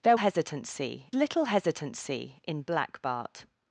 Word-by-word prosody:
There 235 Hz, 0 st, +10 dB
hesitancy 150 Hz, -, 0 dB
little 300 Hz, +4 st, +4 dB
hesitancy 150 Hz, -, -1 dB
in 155 Hz, -4 st, -4 dB
Black 165 Hz, +2 st, -1 dB
Bart. 125 Hz, -3 st, -4 dB
160 Hz, 115 wpm, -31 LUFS, 135-200 Hz, -, There